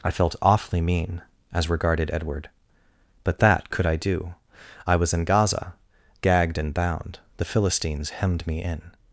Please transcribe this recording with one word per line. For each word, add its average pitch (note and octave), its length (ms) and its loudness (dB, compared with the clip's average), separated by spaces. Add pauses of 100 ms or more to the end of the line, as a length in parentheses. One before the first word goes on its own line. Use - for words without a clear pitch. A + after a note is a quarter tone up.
I F#2 80 0
felt E2+ 300 0
awfully F#2+ 400 4
mean F2 400 -2 (320)
as E2+ 160 0
regarded D#2+ 420 0
Edward; D2+ 380 -6 (720)
but - 160 -2
that G#2+ 300 4
could - 160 -2
I D#2+ 100 2
do? E2+ 400 -4 (520)
I F2 80 4
was F2 180 2
in E2+ 120 0
Gaza, F#2+ 480 0 (480)
gagged F2 360 2
and D2+ 160 -4
bound; F2 460 -4 (180)
the - 80 -2
Philistines F2 640 -2
hemmed F2+ 380 -2
me E2 160 -4
in. E2+ 180 -4 (320)